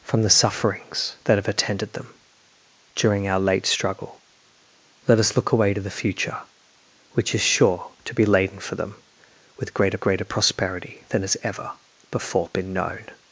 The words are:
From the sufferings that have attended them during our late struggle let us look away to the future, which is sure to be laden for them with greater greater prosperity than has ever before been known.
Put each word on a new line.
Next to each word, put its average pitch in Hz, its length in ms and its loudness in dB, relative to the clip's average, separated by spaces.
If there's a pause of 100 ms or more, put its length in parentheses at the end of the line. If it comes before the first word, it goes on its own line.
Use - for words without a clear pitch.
From - 220 4
the 104 60 4
sufferings - 920 0
that 107 140 6
have 101 100 -2
attended 104 460 -4
them - 200 -12 (840)
during 101 320 2
our 95 120 2
late 95 260 2
struggle - 560 -4 (880)
let 113 120 6
us - 160 0
look - 160 0
away 104 220 4
to 101 80 -2
the 98 80 -6
future, - 480 -4 (760)
which - 200 -2
is 110 80 0
sure - 460 2 (180)
to - 80 -8
be 107 120 4
laden 95 340 2
for - 160 -8
them 101 200 -6 (640)
with - 160 -8
greater 110 260 0
greater 95 240 0
prosperity - 840 -4
than 104 120 0
has 95 220 -4
ever - 280 -6 (400)
before 92 420 -2
been 95 200 -4
known. 87 320 -4 (260)